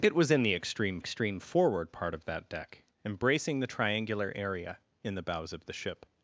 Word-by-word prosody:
It 210 - +6
was 170 -3 +6
in 150 -4 +8
the 105 -6 +5
extreme 95 +1 -1
extreme 100 +2 -2
forward 130 - +3
part 85 -1 -4
of 80 0 -8
that - - -6
deck, - - -10 0.2
embracing 135 - +2
the 125 - 0
triangular 105 -4 0
area 95 -3 -4 0.3
in 100 - -3
the 90 - -4
bows 85 0 -4
of 85 - -11
the - - -9
ship. - - -6
105 Hz, 200 wpm, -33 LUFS, 90-125 Hz, 0.3 s, in